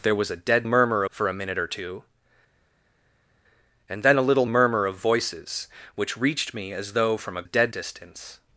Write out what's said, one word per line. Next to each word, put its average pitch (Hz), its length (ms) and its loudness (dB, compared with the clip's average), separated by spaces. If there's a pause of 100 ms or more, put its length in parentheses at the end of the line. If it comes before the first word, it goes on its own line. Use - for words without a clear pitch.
There 107 120 4
was 101 160 0
a 90 40 -4
dead 117 320 2
murmur 117 460 2
for 104 200 -2
a 92 60 -2
minute 95 240 -4
or - 80 -2
two, 92 360 -10 (1900)
and 101 140 -8
then 139 160 6
a 131 40 2
little 131 240 4
murmur 117 420 4
of 95 100 -4
voices 113 720 -2 (260)
which - 220 -4
reached 139 360 -2
me 98 200 -8
as 101 220 -10
though 113 220 2
from 92 200 -8
a 87 60 -6
dead 117 320 0
distance. - 680 -14 (180)